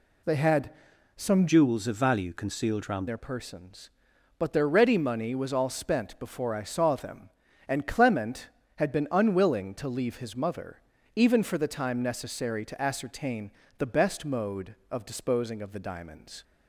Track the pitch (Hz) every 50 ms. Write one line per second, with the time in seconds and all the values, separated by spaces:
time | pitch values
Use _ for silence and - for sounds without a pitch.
0 | _ _ _ _ _ - 156 135 156 160 156 147 123 - - - - - _ _
1 | _ _ _ - - - 196 190 185 156 165 165 147 123 117 110 98 120 107 101
2 | 135 131 127 104 92 87 87 - 110 98 - - - 110 107 104 98 - 104 95
3 | 95 92 117 113 - - 131 120 - - - 87 90 92 - - - - _ _
4 | _ _ _ _ _ _ _ _ 170 151 - 156 147 143 147 202 240 254 240 180
5 | 151 127 117 113 110 113 127 131 135 131 139 131 131 127 - - - - 165 135
6 | 101 - - _ 127 - - - 127 117 110 107 101 - - - 165 160 139 123
7 | - 92 - - - - _ _ _ _ _ _ _ - 135 143 139 - - -
8 | 240 254 202 131 107 113 127 - - - _ _ _ _ _ - 151 147 123 151
9 | 147 - 170 185 220 226 185 180 202 180 127 101 95 98 104 - 143 135 120 131
10 | 127 120 - - 123 110 - 123 135 180 - - 90 90 - _ _ _ _ _
11 | _ _ _ 214 233 240 247 233 190 - 190 156 151 143 - - 135 127 123 123
12 | 123 123 123 - - 123 - - 131 117 113 107 107 - - - 131 139 131 -
13 | - - - - - 135 120 110 104 98 _ _ _ _ _ _ 143 120 - 147
14 | 180 196 - - - 147 131 120 107 101 98 98 95 101 107 _ _ _ - 123
15 | 101 - 117 - - - 127 120 120 110 117 107 104 101 104 104 95 104 92 87
16 | 87 78 76 76 - - - - - _ _ _ _